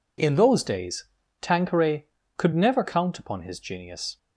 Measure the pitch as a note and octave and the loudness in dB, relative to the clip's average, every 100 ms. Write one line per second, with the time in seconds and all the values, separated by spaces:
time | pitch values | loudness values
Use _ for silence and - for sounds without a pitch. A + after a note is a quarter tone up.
0 | _ - D#3 C#3+ A#3+ A#3 - F#2+ F2+ - | _ -2 0 4 6 4 0 -4 -6 -10
1 | - _ _ _ - F3 F3+ E3+ D#3+ D3+ | -14 _ _ _ -2 0 2 2 2 0
2 | _ _ _ - F3 D#3+ G#3+ C4 F#3+ E3+ | _ _ _ -2 0 4 2 2 0 0
3 | F3+ - - G2 F2 F2+ - F#2 F2+ F2 | -2 -4 -8 -8 -8 -12 -10 -12 -12 -12
4 | - - _ | -12 -14 _